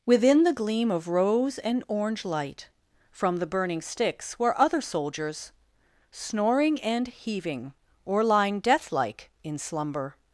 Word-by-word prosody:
Within 255 Hz, +6 st, +7 dB
the 345 Hz, 0 st, +4 dB
gleam 225 Hz, -2 st, -1 dB
of 175 Hz, -3 st, -2 dB
rose 210 Hz, +10 st, +2 dB
and 240 Hz, +3 st, -2 dB
orange 210 Hz, 0 st, -3 dB
light 150 Hz, -6 st, -6 dB, 0.4 s
from 180 Hz, -1 st, -1 dB
the 180 Hz, -, -2 dB
burning 180 Hz, -2 st, -2 dB
sticks 230 Hz, +7 st, -4 dB
were 240 Hz, +1 st, +1 dB
other 315 Hz, +4 st, +5 dB
soldiers, 155 Hz, -, -5 dB, 0.6 s
snoring 260 Hz, +8 st, +1 dB
and 235 Hz, +3 st, -1 dB
heaving, 170 Hz, -, -7 dB, 0.3 s
or 205 Hz, +3 st, +1 dB
lying 205 Hz, -2 st, +3 dB
deathlike 265 Hz, +8 st, 0 dB
in 150 Hz, -1 st, -7 dB
slumber. 145 Hz, -3 st, -5 dB
210 Hz, 135 wpm, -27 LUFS, 165-240 Hz, 0.6 s, Within